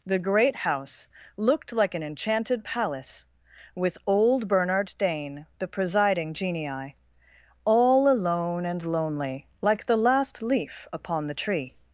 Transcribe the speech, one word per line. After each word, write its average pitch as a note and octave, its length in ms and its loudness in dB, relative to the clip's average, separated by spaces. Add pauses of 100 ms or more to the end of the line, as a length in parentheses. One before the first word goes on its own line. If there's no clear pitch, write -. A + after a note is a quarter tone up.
The F#3+ 120 0
great G#3 380 2
house C#3 520 -4 (300)
looked A3 340 0
like A3 220 2
an E3 80 -2
enchanted A3 640 -2
palace, D#3 640 -4 (500)
with F3+ 220 -2 (100)
old A3 400 4
Bernard F#3+ 500 0
Dane D3+ 480 -2 (120)
the F#3 100 -4
presiding F#3 680 0
genii, D3 600 -6 (720)
all B3+ 440 6
alone F3 560 0
and F3 200 -2
lonely D3+ 600 -2 (160)
like G#3+ 240 0
the A#3 120 4
last B3+ 440 0
leaf A3+ 520 -2
upon D#3 340 -4
the D3 60 -4
tree. D3 400 -4 (200)